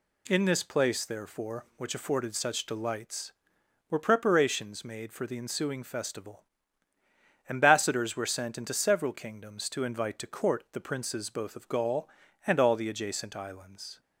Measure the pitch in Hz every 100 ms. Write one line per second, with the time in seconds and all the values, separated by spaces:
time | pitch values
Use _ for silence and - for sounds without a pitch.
0 | _ _ - 185 196 170 - 147 131 110
1 | - 110 104 - 110 117 - _ 123 131
2 | - 139 120 104 123 113 - 110 113 110
3 | 113 - - _ _ _ _ _ _ 156
4 | - 226 226 170 135 - 104 104 120 110
5 | 113 - 120 123 120 - 147 135 123 123
6 | 110 - 101 104 _ _ _ _ _ _
7 | _ _ _ _ - 131 143 151 - 127
8 | 117 123 113 - 120 117 117 131 - 196
9 | 147 - 113 107 107 104 - - 123 113
10 | 110 - - - 208 127 _ - - 135
11 | 120 117 104 120 104 120 - 123 117 135
12 | - - - _ - 151 123 113 110 107
13 | 104 - 104 104 98 95 95 98 - -
14 | _ _